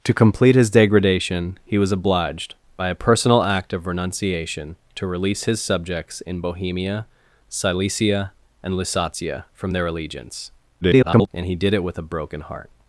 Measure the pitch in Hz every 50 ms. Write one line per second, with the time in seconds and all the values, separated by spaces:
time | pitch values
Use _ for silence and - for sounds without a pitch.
0 | _ - 113 - 117 110 - - 127 127 127 131 120 107 101 117 107 101 104 101
1 | 98 98 92 90 - - 92 87 87 90 92 - _ - 107 101 101 95 104 92
2 | 90 101 92 90 82 73 73 85 - - - _ _ _ _ - 92 90 90 -
3 | - - 117 - - 123 120 120 85 98 98 95 - _ - 90 82 92 90 90
4 | 90 92 87 - 104 98 90 82 82 82 - 80 76 76 82 _ _ _ _ -
5 | 101 92 90 87 95 98 104 - - 113 113 107 - - 101 90 85 87 87 82
6 | 80 _ - - - - 90 87 85 87 87 90 95 90 90 90 92 95 101 107
7 | 110 _ _ _ _ _ _ _ _ _ - - - 98 87 92 98 98 - -
8 | 110 104 101 101 98 92 _ _ _ _ _ _ - 95 95 92 92 - - 95
9 | 85 80 - - 87 78 69 67 - _ _ _ - 95 92 90 87 85 82 82
10 | 78 73 - 69 62 - - - - - _ _ _ _ _ _ 90 90 90 131
11 | 123 - - 113 98 - - - 90 92 92 82 95 98 104 101 87 90 - -
12 | 80 78 87 80 76 - - 76 73 - - - - - _ _ _